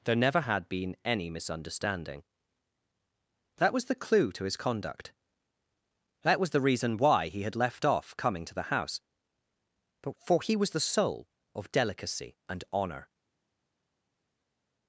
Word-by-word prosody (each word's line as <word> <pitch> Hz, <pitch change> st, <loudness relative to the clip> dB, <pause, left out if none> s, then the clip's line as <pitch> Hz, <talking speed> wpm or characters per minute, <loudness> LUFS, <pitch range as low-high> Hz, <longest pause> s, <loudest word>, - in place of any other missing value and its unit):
There 115 Hz, -, +2 dB
never 135 Hz, +8 st, +4 dB
had 100 Hz, -, -1 dB
been 95 Hz, -1 st, -4 dB
any 110 Hz, -8 st, 0 dB
misunderstanding. 80 Hz, -1 st, -5 dB, 1.3 s
That -, -, +4 dB
was 255 Hz, -2 st, 0 dB
the 265 Hz, 0 st, -1 dB
clue 220 Hz, -, +3 dB
to 95 Hz, -, -6 dB
his 95 Hz, -, -1 dB
conduct; 115 Hz, -6 st, -5 dB, 1.1 s
that -, -, +5 dB
was 190 Hz, -5 st, 0 dB
the 145 Hz, -, +3 dB
reason 125 Hz, -4 st, +2 dB
why 150 Hz, +5 st, +5 dB
he 100 Hz, 0 st, -6 dB
had 110 Hz, -, -5 dB
left 120 Hz, +1 st, 0 dB
off -, -, +1 dB
coming 85 Hz, -, -2 dB
to -, -, -13 dB
the -, -, -3 dB
house; -, -, -2 dB, 1.0 s
but -, -, -8 dB
for 175 Hz, -2 st, +4 dB
he 220 Hz, -, +1 dB
was 205 Hz, -3 st, +1 dB
the 160 Hz, -, -1 dB
soul 135 Hz, -, +1 dB, 0.3 s
of -, -, -10 dB
delicacy -, -, -1 dB
and 90 Hz, 0 st, -8 dB
honour. 95 Hz, -4 st, -3 dB
110 Hz, 145 wpm, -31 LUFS, 95-145 Hz, 1.3 s, that